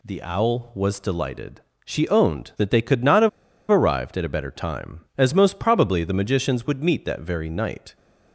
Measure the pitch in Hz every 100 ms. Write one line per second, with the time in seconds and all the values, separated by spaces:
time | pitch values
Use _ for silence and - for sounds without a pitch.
0 | 101 95 87 90 117 120 120 101 98 101
1 | - 85 67 60 52 - _ _ - -
2 | 151 220 131 71 57 - 101 117 - 131
3 | 131 190 220 _ _ _ - 202 95 67
4 | 64 92 82 71 69 - 85 62 50 82
5 | _ - 131 165 196 - 226 226 107 90
6 | 82 92 104 135 - 123 117 139 160 156
7 | - - 82 85 80 85 104 - - _
8 | _ _ _